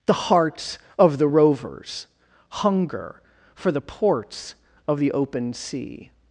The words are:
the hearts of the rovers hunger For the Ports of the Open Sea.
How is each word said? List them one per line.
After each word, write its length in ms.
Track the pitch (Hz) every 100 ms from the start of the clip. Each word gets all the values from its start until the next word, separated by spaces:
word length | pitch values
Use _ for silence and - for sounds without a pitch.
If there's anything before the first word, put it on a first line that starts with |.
the 80 | -
hearts 640 | 190 - 180 160 - - - _ -
of 200 | 180 139
the 100 |
rovers 800 | 147 156 151 135 110 67 - - - _ _ _ _
hunger 720 | - 208 190 170 101 85 - _ _ _
For 160 | - 190
the 100 | 143
Ports 760 | - - 208 135 104 - - - _ _ -
of 120 | 147
the 120 | 139
Open 420 | - 139 131 120
Sea. 580 | 120 - 139 120 - - _ _